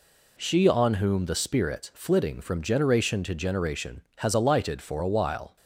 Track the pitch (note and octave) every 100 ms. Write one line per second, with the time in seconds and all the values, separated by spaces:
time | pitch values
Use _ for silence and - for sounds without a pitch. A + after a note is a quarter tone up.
0 | _ _ _ _ - E3+ F#3 A#2+ A#2+ G2+
1 | G2 G2 F2 - - C3 D#2+ C2 - -
2 | - F#3 D#2+ B1+ - F2 D#2+ A#2+ D3 A#2
3 | - G#2+ F2+ E2 F#2 F#2+ E2+ C#2 C2 B1
4 | _ - A2+ G#2+ B2 D3 F#2+ C#2 - D2+
5 | F#2 G#2+ E2 - B1+ _